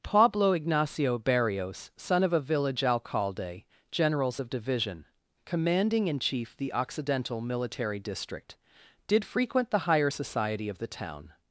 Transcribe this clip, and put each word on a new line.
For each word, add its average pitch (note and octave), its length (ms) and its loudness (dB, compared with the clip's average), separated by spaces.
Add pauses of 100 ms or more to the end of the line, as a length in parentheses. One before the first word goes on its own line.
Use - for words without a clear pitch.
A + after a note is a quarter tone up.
Pablo G#3 500 4
Ignacio D3+ 640 0
Barrios, G#2+ 760 0
son F3+ 280 0
of F3 100 2
a E3 60 2
village C#3 440 0
alcalde, G2+ 800 -2 (280)
generals D3 480 0
of B2 100 -6
division, G#2+ 560 -4 (400)
commanding F#3+ 640 2
in D3 120 0
chief - 380 -4
the C#3 160 -4
Occidental B2+ 680 -2
Military A#2+ 580 -4
district, - 580 -10 (500)
did G#3 180 4
frequent B3 460 0
the G#3 80 2
higher D3+ 320 4
society G#2+ 600 -2
of F#2+ 100 -6
the A2+ 80 -4
town. D#2+ 460 -10 (180)